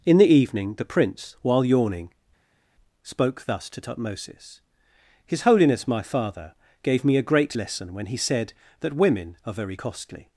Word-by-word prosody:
In 170 Hz, -1 st, +7 dB
the 200 Hz, -4 st, +9 dB
evening 110 Hz, -7 st, +2 dB
the -, -, -8 dB
prince, -, -, -1 dB
while 125 Hz, +1 st, +3 dB
yawning, 110 Hz, -10 st, +1 dB, 0.9 s
spoke -, -, -3 dB
thus -, -, -6 dB
to -, -, -14 dB
Tutmosis, 105 Hz, -7 st, -10 dB, 0.7 s
"His 170 Hz, -, -4 dB
holiness 175 Hz, -, +5 dB
my 115 Hz, -3 st, -1 dB
father 95 Hz, -, -6 dB, 0.3 s
gave 130 Hz, 0 st, 0 dB
me 140 Hz, -1 st, +5 dB
a 135 Hz, -, -1 dB
great 145 Hz, -5 st, +2 dB
lesson 95 Hz, -4 st, -7 dB
when 105 Hz, +1 st, -9 dB
he 125 Hz, +4 st, -7 dB
said 115 Hz, -3 st, -2 dB, 0.3 s
that 160 Hz, +3 st, -2 dB
women 85 Hz, -, +1 dB
are -, -, -8 dB
very 100 Hz, -4 st, -8 dB
costly." -, -, -11 dB
120 Hz, 160 wpm, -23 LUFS, 100-140 Hz, 0.9 s, the